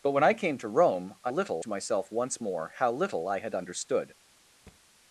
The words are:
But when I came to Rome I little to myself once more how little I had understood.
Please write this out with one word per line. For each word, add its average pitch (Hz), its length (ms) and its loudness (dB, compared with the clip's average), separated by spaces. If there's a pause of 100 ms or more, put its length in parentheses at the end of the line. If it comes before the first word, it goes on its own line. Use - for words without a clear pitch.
But 143 80 2
when 139 120 4
I 185 100 8
came 170 240 -2
to 120 100 -8
Rome 104 460 4 (100)
I 123 100 -4
little 123 380 -2
to - 40 -10
myself 98 420 -2
once 120 300 -2
more 87 360 -4
how 123 140 2
little 120 380 -2
I 98 120 0
had 107 140 -6
understood. 90 600 -4 (960)